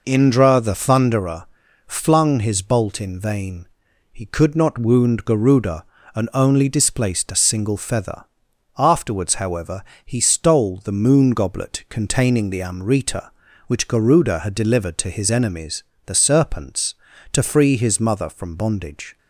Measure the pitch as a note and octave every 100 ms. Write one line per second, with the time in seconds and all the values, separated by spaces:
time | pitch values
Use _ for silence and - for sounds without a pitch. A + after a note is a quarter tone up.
0 | - C3 C#3 A#2+ C3+ B2+ A2+ F#2+ - C3
1 | B2+ A2 F2+ E2 - _ _ _ _ -
2 | - D#3+ D#3 C3+ A2 G2 F#2+ B2 G#2+ -
3 | G2+ F#2 G#2+ G#2 F#2+ F2+ E2+ _ _ _
4 | _ - G2+ - D3+ D#3+ D#3 - A2+ B2
5 | A#2+ A2+ - A2 A#2 C#3 G2+ D#2+ - _
6 | - A2 A#2 C3+ C3+ C#3 C#3 D3 - -
7 | G#2 F2+ - F#2 - A2 G#2+ G2+ - A#2
8 | G2 - - _ _ _ _ - C#3+ E3
9 | - G2 F2 - F#2+ E2+ E2 F#2 - -
10 | - B2 - - E3+ D#3 G#2 F#2 - G2+
11 | A2+ C#3 C3 A#2 F#2+ F#2 F#2 - - A#2
12 | G#2 - B2 A#2+ G2+ F#2 F2+ F2+ F#2+ C3+
13 | - F#2+ - _ _ _ _ A#2+ - A#2+
14 | A2 E3 B2+ E2 G#2 G2+ A2 B2 F#2+ -
15 | - - G2+ A#2+ A#2 E2+ D#2 - _ _
16 | - F#2+ - D3+ D#3 - C2+ - - -
17 | _ - - - - D3+ C#3+ C3 A#2+ G2
18 | A2 G2+ D#2+ - F2 E2+ A2 G#2 D#2+ D2
19 | - _